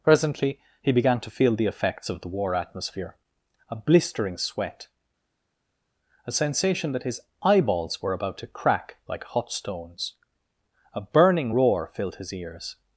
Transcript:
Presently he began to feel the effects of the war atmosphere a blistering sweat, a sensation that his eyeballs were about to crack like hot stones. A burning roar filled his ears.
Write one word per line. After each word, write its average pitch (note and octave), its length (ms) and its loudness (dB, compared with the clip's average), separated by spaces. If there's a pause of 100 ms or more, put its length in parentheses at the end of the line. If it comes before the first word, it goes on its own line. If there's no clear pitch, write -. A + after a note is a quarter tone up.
Presently D3+ 560 2 (220)
he C#3 100 2
began B2 300 4
to A2 100 -12
feel B2 240 4
the G#2+ 120 0
effects - 420 -2
of F2+ 120 -6
the - 60 -12
war F#2 280 -2
atmosphere F2+ 640 -8 (520)
a A2+ 60 -8
blistering A2 640 2
sweat, - 500 -8 (1400)
a A#2+ 60 -6
sensation D3+ 640 -2
that B2+ 100 -4
his B2 160 -6 (240)
eyeballs G#2+ 580 2
were F#2+ 120 -2
about F#2 240 -6
to - 100 -14
crack - 480 -2 (100)
like - 200 -8
hot - 260 -4
stones. F2 600 -10 (800)
A G#2 80 -6
burning D3+ 540 4
roar A2 340 2
filled G2 300 -6
his F#2+ 160 -12
ears. F2 420 -12 (220)